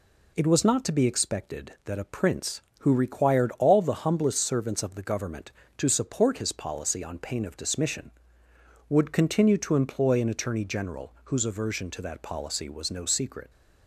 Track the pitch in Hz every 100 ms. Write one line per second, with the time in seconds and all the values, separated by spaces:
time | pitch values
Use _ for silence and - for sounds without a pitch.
0 | _ _ _ - 156 160 208 247 - 147
1 | 123 - - 101 - 73 67 - - 101
2 | 101 - 185 73 - - _ _ 147 127
3 | 127 - 139 135 120 - 131 202 160 113
4 | 156 165 147 - - 127 110 104 101 95
5 | 95 104 95 76 - _ - - 147 -
6 | - - 240 262 98 - 80 73 - 95
7 | 82 87 - 123 98 - - - 156 -
8 | - _ _ _ _ _ _ - _ 147
9 | 147 - 160 - 214 202 - 151 131 -
10 | 135 123 117 107 - 113 98 104 95 69
11 | 64 - - 135 113 101 110 104 90 -
12 | 90 78 - 78 73 - 73 76 78 90
13 | 85 - 135 - - _ _ _